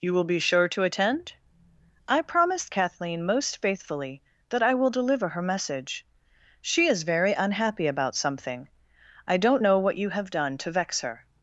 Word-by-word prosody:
You 180 0 -1
will 180 0 +3
be 175 0 0
sure 175 +2 +4
to 195 - -3
attend? 200 - 0 0.7
I 275 +6 +3
promised 345 +2 +1
Kathleen 175 -3 -2
most 230 +11 -1
faithfully 150 -9 -4 0.3
that 240 -1 0
I 250 +3 +5
will 260 0 +3
deliver 255 -5 0
her 175 +2 -6
message. 150 -8 -4 0.5
She 335 0 +3
is 225 - +2
very 170 +4 +2
unhappy 205 -2 -1
about 140 -3 -1
something. 135 -3 -4 0.6
I 180 - +3
don't 235 +5 +4
know 195 -2 +5
what 195 -1 +1
you 200 0 -3
have 200 0 -5
done 145 -5 -2
to 170 - -6
vex 180 -1 -1
her." 115 -1 -8
185 Hz, 175 wpm, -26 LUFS, 170-225 Hz, 0.7 s, I